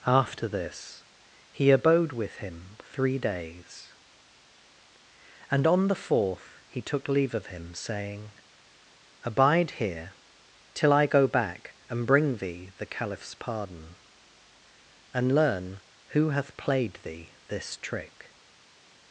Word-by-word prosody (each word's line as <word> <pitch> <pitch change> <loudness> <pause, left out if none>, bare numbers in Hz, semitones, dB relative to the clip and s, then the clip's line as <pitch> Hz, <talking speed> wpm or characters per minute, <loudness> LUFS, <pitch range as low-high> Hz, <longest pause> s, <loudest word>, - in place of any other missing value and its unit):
After 130 -1 +3
this - - -8 0.5
he 140 -1 +3
abode 160 +4 +6
with 115 -6 -6
him 95 +2 -12
three 135 0 -1
days 90 -6 -7 1.6
and 140 +2 +4
on 185 +4 +4
the 200 - +2
fourth 95 - -1
he - - -7
took 140 -1 -4
leave 140 -2 +2
of 110 - -4
him, 85 -2 -12
saying, 105 +2 -7 0.9
"Abide 140 +8 +4
here 95 -4 -5 0.6
till 145 -1 +5
I 145 +1 +6
go 140 -1 +5
back - - -2
and 120 0 -3
bring 140 -2 +5
thee 90 -1 -9
the - - -7
Caliph's - - -7
pardon 90 -7 -8 1.2
and 125 +1 +2
learn 95 -11 +1 0.3
who 155 +1 +2
hath 140 -2 -3
played 130 -5 -1
thee 80 0 -12
this - - -6
trick." - - -10
120 Hz, 120 wpm, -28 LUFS, 95-140 Hz, 1.6 s, abode